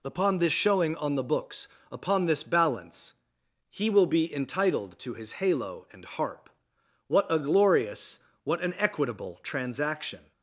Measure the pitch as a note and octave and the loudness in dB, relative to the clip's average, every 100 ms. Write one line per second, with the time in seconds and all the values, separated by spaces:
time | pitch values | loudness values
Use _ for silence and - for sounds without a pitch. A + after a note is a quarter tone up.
0 | C#3 E3+ G3 F#3+ E3+ - G#3 G3 E3 D#3+ | -8 0 0 2 2 4 4 4 2 0
1 | D3 C#3+ B2+ C#3+ - - - _ _ B2 | 0 -2 0 -2 -2 -10 -10 _ _ -8
2 | F3 G3 F3 D3+ A2+ E3+ E3 A2 E2+ - | 0 2 2 0 2 2 4 0 -8 -12
3 | - _ _ _ _ _ _ - A3 G3+ | -12 _ _ _ _ _ _ -2 4 4
4 | F3 D#3+ D#3+ C#3+ C3+ F#3 G3 C3+ G2+ - | 4 2 0 -2 -2 0 2 0 -4 -10
5 | B2+ A2+ A2 - F#3+ D3+ G2+ F2 - F#2+ | -10 -8 -8 -2 0 0 -2 -8 -14 -20
6 | - - C3+ F2+ - _ _ _ _ _ | -12 -4 -4 -4 -20 _ _ _ _ _
7 | _ E3+ G3 D#3+ C#3 F#3 G3+ D#3+ G#2+ G#2 | _ 0 2 -2 2 4 6 4 2 -6
8 | - - _ _ C#3 E3+ F3 F3+ G#3 - | -8 -8 _ _ -4 -2 -4 -2 -4 0
9 | C3 G2+ G2 E2+ - C#3 B2+ A#2 D3 D3+ | -2 -2 -10 -10 -8 -6 -6 -4 -4 -4
10 | - F#2 _ _ | -8 -10 _ _